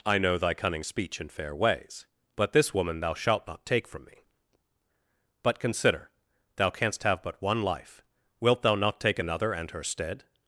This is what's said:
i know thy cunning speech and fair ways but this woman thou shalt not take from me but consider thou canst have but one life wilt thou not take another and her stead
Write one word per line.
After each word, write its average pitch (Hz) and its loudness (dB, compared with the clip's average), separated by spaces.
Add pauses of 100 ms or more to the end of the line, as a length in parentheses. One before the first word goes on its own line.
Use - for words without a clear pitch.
i 104 4
know 92 4
thy 85 2
cunning 85 -2
speech - -6
and 76 -10
fair 73 -8
ways 90 -2 (300)
but 104 0
this 151 4
woman 85 -2
thou 82 -2
shalt - -2
not - -14
take 120 -2
from 82 -16
me - -20 (1200)
but 117 0
consider 113 0 (440)
thou 95 2
canst - -2
have 95 2
but - -10
one 107 0
life 85 -4 (360)
wilt 120 2
thou 110 6
not 101 0
take 107 2
another 85 -2
and 82 -6
her 85 -8
stead 85 -6 (240)